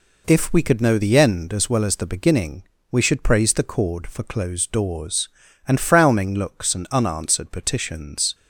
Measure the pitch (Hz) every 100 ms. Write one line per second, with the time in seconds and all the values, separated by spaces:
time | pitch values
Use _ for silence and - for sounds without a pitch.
0 | _ _ - 160 - 175 - 113 117 110
1 | 101 131 143 90 82 104 - 117 104 -
2 | 87 92 170 143 78 76 - _ _ 123
3 | - 139 - 110 110 - - - 92 85
4 | - - - 117 90 87 - 113 98 80
5 | 78 - - _ _ _ - 135 - 170
6 | 156 110 95 98 95 _ - 92 90 131
7 | 107 80 80 - - 90 - 123 - 80
8 | 73 71 - -